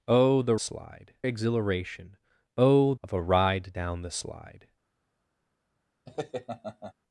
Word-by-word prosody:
Oh, 130 +3 +5
the 120 -2 +2
slide - - -10
exhilaration, 105 -6 -3 0.4
Oh, 135 +2 +6
Of 95 +4 -17
a 90 -2 -2
ride 95 +1 +1
down 85 -1 -7
the 90 - -10
slide! - - -11
100 Hz, 95 wpm, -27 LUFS, 90-125 Hz, 0.4 s, Oh